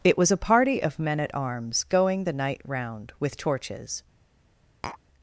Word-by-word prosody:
It 185 - +6
was 180 +1 +6
a 195 - +5
party 240 +7 +4
of 155 -3 -2
men 150 -1 -1
at 150 - -3
arms 120 -4 -1
going 190 +1 +2
the 175 - -1
night 135 -2 -3
round 120 -4 -7
with 145 -2 -2
torches. 140 -4 -4
150 Hz, 160 wpm, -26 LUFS, 130-185 Hz, -, It